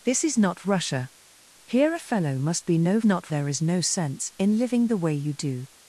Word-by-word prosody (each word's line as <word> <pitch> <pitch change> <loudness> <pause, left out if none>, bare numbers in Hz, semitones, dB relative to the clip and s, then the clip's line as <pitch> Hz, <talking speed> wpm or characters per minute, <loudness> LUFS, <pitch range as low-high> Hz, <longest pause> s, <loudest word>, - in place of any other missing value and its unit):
"This 250 +5 +2
is 315 -4 +1
not 195 -5 +1
Russia. 155 -10 -1 0.6
Here 290 +7 +3
a 340 - -4
fellow 165 - -2
must 165 +5 -1
be 170 -2 +2
no 180 +7 +3
not. 195 -7 +1
There 145 -2 -3
is 140 +2 -2
no 175 +2 +1
sense 155 -4 -1
in 205 +3 +2
living 240 -1 +2
the 230 - +1
way 165 -5 -1
you 145 +1 -3
do. 135 -2 -6
175 Hz, 215 wpm, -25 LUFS, 150-225 Hz, 0.6 s, Here